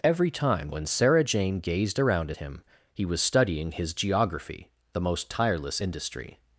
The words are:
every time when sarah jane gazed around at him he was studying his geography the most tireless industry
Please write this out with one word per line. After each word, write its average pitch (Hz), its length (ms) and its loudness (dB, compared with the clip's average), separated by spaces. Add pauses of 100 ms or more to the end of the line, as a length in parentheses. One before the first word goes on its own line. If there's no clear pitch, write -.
every 170 280 4
time 92 400 0
when 76 160 -4
sarah 151 360 4
jane 95 360 0
gazed 95 400 0
around 90 320 2
at 76 80 -6
him 71 260 -10 (300)
he 98 120 -2
was 85 160 0
studying 82 520 2
his 82 200 -4
geography - 760 -2 (220)
the 90 80 -2
most 87 280 -2
tireless 85 520 -2
industry - 600 -8 (200)